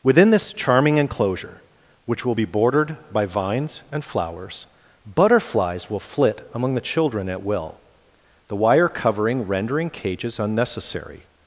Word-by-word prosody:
Within 170 - +8
this 210 -1 +3
charming 150 -7 +4
enclosure, 110 -10 -1 0.4
which 120 +2 -3
will 120 -2 0
be 110 -1 0
bordered 135 +10 +2 0.2
by 105 -1 +1
vines 100 - -3
and 150 0 -5
flowers, 85 -2 -6 0.4
butterflies 105 - +2
will - - -4
flit - - -1
among 130 +2 -1
the 120 - -1
children 135 -12 -1
at 95 +1 -6
will, 100 -6 -4 0.7
the 100 - -6
wire 115 +11 +5
covering 115 +1 -1
rendering 120 - -1
cages 115 -1 -6
unnecessary. 110 +3 -3
115 Hz, 135 wpm, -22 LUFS, 100-150 Hz, 0.7 s, Within